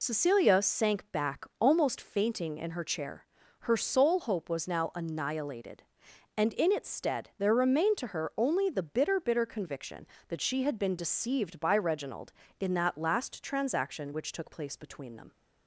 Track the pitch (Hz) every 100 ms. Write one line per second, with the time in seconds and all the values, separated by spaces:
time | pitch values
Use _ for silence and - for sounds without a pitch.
0 | - 226 339 403 262 190 208 - 214 214
1 | - 165 147 143 - _ 240 330 277 -
2 | - 202 226 220 165 151 165 165 165 -
3 | 143 78 _ _ _ _ - 233 - 262
4 | 294 359 247 180 - 165 175 170 165 175
5 | 165 156 147 156 147 120 98 - _ _
6 | - - _ - 220 - 339 403 - -
7 | 160 123 - _ 202 233 254 269 403 415
8 | 226 165 160 - 254 349 392 233 160 240
9 | 294 294 - 233 233 220 185 139 - -
10 | - - _ 160 - 262 262 226 196 175
11 | 170 - 226 269 175 - 160 208 175 151
12 | 139 90 98 _ - _ 185 180 175 -
13 | 160 196 - - - 277 277 156 135 -
14 | 143 147 - - 160 - 143 - 147 -
15 | 131 117 - _ _ _